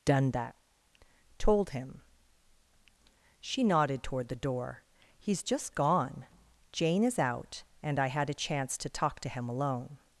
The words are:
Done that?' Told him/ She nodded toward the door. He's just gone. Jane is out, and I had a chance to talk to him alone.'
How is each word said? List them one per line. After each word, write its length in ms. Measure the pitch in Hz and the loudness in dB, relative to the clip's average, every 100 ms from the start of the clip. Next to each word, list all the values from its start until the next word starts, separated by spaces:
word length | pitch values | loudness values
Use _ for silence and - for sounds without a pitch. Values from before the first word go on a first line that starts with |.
Done 280 | - 139 135 | 4 4 4
that?' 240 | 123 120 - _ _ _ _ - _ _ - | 0 -6 -10 _ _ _ _ -20 _ _ 2
Told 320 | - 208 - | 4 4 2
him/ 320 | - 131 - - _ _ _ _ _ _ _ _ _ _ _ _ _ | -6 -10 -16 -20 _ _ _ _ _ _ _ _ _ _ _ _ _
She 240 | - - | -6 2
nodded 380 | 233 165 147 131 | 4 6 4 0
toward 280 | - 131 120 | -2 -4 -4
the 160 | 123 | -4
door. 360 | 143 127 123 123 _ _ - _ | -2 -2 -6 -10 _ _ -20 _
He's 240 | - 190 | -2 -2
just 320 | - 269 - | 0 -2 -2
gone. 500 | - 147 175 127 143 - - - _ _ | 0 4 4 0 -6 -16 -20 -20 _ _
Jane 320 | - 165 180 | -2 2 4
is 160 | 240 247 | 2 2
out, 420 | 131 120 - - - - | 0 0 -8 -16 -16 -8
and 160 | 151 143 | -2 0
I 80 | 135 | 0
had 200 | 147 143 | 0 -2
a 140 | 147 | -2
chance 380 | - 147 131 - | -2 -2 -2 -6
to 100 | 127 | -6
talk 300 | - 151 - | -2 -2 -2
to 100 | 131 | -8
him 180 | 127 120 | -6 -4
alone.' 520 | 123 143 127 135 143 _ _ | -2 -2 -2 -6 -16 _ _